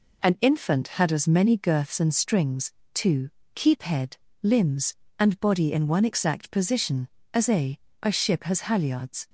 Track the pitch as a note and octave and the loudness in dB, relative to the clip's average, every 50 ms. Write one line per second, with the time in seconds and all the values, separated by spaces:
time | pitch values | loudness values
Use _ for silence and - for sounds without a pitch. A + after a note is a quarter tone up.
0 | _ _ _ _ - F#3 F3+ _ A3+ C4 D4+ D4+ - - D3+ C3 B2+ - - - | _ _ _ _ 0 0 0 _ 2 2 2 2 0 0 0 0 0 -4 0 0
1 | F3+ D#3+ D#3 D3+ - E3 D#3+ F3 F#3+ A3+ A#3 G3+ - F3 D#3+ D3+ D3 - - - | 0 2 2 0 2 4 4 4 4 4 2 2 2 0 2 2 0 -2 -2 0
2 | E3+ D#3+ D3+ - - - A3+ G3 D#3 C3+ C3 C3 - - _ - - _ _ - | 0 0 0 -2 -2 0 0 0 2 0 -2 -4 -8 -10 _ -18 -20 _ _ -2
3 | - G3 D3+ C3 C3 C#3+ _ - - _ _ - - D#4 D#4 _ - F3 E3 C3+ | 0 2 2 2 -2 -6 _ -20 -20 _ _ 0 2 2 2 _ -2 -4 -2 -2
4 | C3 C3 - _ _ - - _ - G3+ B3 A#3+ F#3 D3 C#3 C#3 C3+ - - _ | -2 -4 -8 _ _ -20 -14 _ 0 2 2 4 2 2 0 -2 -4 -6 -8 _
5 | - - _ - G#3 G#3+ F#3 _ - G#3 G3 F3+ E3 D3 - D3+ D#3 D3 D#3 F#3+ | -20 -20 _ 0 2 2 2 _ 0 0 2 2 0 0 0 0 0 0 2 0
6 | G#3+ A#3 - - - E3 D3 - - - - G3 F#3 - B3+ A#3 - - C#3 B2+ | 0 0 -2 -2 -2 -2 -2 -2 -8 -6 -4 -4 -2 -2 -2 -4 -2 -4 -4 -4
7 | B2+ - - - - _ - A#3 A3 B3 A3 E3+ C#3 C3 C#3 _ - - - _ | -4 -8 -14 -20 -20 _ -4 -2 0 2 0 0 0 -4 -6 _ -16 -20 -20 _
8 | - G#3+ G3 - - - F3 - - D#3+ F#3 E3+ - - A3+ G3 D#3 C3+ B2+ B2 | -4 -4 -2 -2 0 -2 -2 -2 -2 -4 -4 -4 -2 -2 -2 0 0 -2 -2 -4
9 | B2 B2+ - - - _ | -8 -10 -12 -14 -14 _